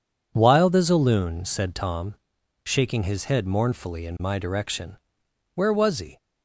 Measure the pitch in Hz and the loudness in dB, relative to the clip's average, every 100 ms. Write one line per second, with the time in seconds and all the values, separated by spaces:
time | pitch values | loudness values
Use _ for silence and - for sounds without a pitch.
0 | _ _ _ 110 113 143 180 185 170 175 | _ _ _ 4 6 8 6 4 4 4
1 | 127 107 87 82 87 - 95 - 92 82 | 4 2 0 -4 -6 -4 -4 -4 -4 -4
2 | 95 - _ _ _ _ - - 127 120 | -8 -12 _ _ _ _ -4 -2 0 -2
3 | 92 101 - 104 92 101 120 120 90 82 | -2 -4 -2 -2 0 0 0 -4 -8 -10
4 | 85 87 92 101 90 98 104 - 90 98 | -8 -6 -4 -4 -4 -4 -6 -8 -10 -16
5 | _ _ _ _ _ - 208 214 214 131 | _ _ _ _ _ -4 -2 0 0 -2
6 | 76 - _ _ | -10 -16 _ _